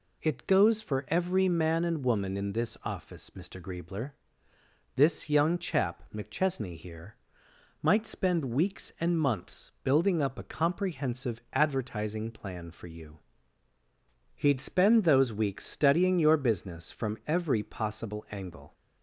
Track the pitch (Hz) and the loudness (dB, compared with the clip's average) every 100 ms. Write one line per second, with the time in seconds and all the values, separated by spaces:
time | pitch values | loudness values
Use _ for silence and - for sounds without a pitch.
0 | _ _ 160 - - 190 214 214 - 131 | _ _ -2 -2 2 6 6 4 -2 -2
1 | - 170 175 190 185 170 160 165 170 160 | 0 -2 0 2 2 2 2 2 0 0
2 | 127 107 95 98 101 104 117 - 110 95 | 2 2 0 -2 -2 -2 -4 -4 -6 -6
3 | - 85 - 92 87 92 92 90 85 98 | -8 -12 -10 -10 -10 -10 -8 -8 -6 -6
4 | 139 _ _ _ _ _ _ _ _ - | -6 _ _ _ _ _ _ _ _ 2
5 | 160 - - 147 151 175 - 143 90 - | 2 2 0 2 2 0 0 0 0 -4
6 | - 107 101 - 185 - 95 85 90 82 | -10 -8 -8 -2 -2 0 -6 -6 -10 -12
7 | 90 - _ _ _ _ _ _ 147 214 | -14 -18 _ _ _ _ _ _ 2 2
8 | - - 185 175 131 120 190 - - - | 0 -2 0 0 0 0 0 -2 -10 -2
9 | 170 170 147 98 - - - _ 135 143 | 0 2 2 0 -4 -14 -14 _ 2 2
10 | 185 175 139 127 - - 170 180 196 151 | 2 2 0 -4 -12 -2 -2 0 -4 -2
11 | 135 120 123 117 _ 135 151 135 127 110 | -4 -2 -4 -6 _ 0 2 0 -4 -4
12 | 107 107 110 110 101 90 85 - 87 82 | -4 -4 -6 -6 -8 -6 -8 -10 -12 -10
13 | 78 78 _ _ _ _ _ _ _ _ | -12 -16 _ _ _ _ _ _ _ _
14 | _ _ _ _ 143 135 - - 196 233 | _ _ _ _ 0 2 -2 2 4 6
15 | 175 135 127 104 104 98 - - 143 151 | 6 4 4 2 -2 -2 -10 2 2 4
16 | 185 180 151 156 127 101 90 82 - - | 2 4 4 4 2 0 -2 -8 -12 -4
17 | 107 107 - 175 165 113 104 - 110 - | -4 -4 -2 -2 0 -2 -2 -4 -4 -4
18 | 107 107 - 104 92 80 73 _ _ _ | -6 -6 -8 -8 -8 -10 -16 _ _ _